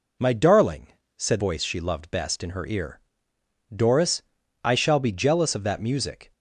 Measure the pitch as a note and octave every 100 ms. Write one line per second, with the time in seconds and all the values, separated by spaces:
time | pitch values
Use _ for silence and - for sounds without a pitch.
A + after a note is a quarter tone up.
0 | _ _ B2+ A#2 D#3 G#3+ B2+ C#2+ - _
1 | _ _ - G#2+ G2 D#2+ - F2+ E2+ D#2+
2 | D#2+ F#2 D2+ - F2+ F#2 D#2+ G#2 D#2 -
3 | _ _ _ _ _ _ _ G2+ A2+ C3+
4 | E3+ - _ _ _ _ - B2+ - D3
5 | C3 F#2 C3+ E3+ D#3+ G#2+ G2+ F#2+ A2 C#3
6 | - - - _